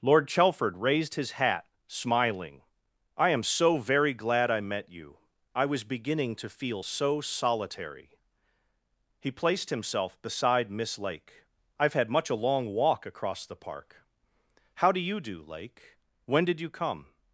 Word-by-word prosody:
Lord 150 +1 +6
Chelford 175 - +3
raised 145 - +1
his 145 -6 -3
hat, - - +1 0.2
smiling: 110 - -1 0.5
'I - - +5
am 115 - +2
so 165 +7 +4
very 140 +2 +3
glad 120 +2 +2
I 110 -1 +2
met 100 0 -6
you, 80 -5 -18 0.3
I - - +2
was 140 -4 -2
beginning 130 +2 -3
to - - -8
feel 120 -8 -6
so 145 +9 -1
solitary!' 120 -5 -3 1.0
he 135 - -4
placed 170 +7 0
himself 95 -4 -3
beside 120 -4 +1
Miss 115 +1 -4
Lake. 95 -6 -9 0.3
'I've 150 +1 +3
had 120 -6 +1
much 160 +5 +1
a - - +1
long 125 +1 0
walk 100 - +1
across - - -6
the - - -14
park. - - -14 0.7
How 180 +3 +5
do 185 - -1
you 200 +4 -3
do, 95 - -10
Lake? 80 +1 -16 0.3
when 150 +7 +3
did 175 -2 0
you 165 - -6
come?' 105 - -5
125 Hz, 155 wpm, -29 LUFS, 105-150 Hz, 1.0 s, Lord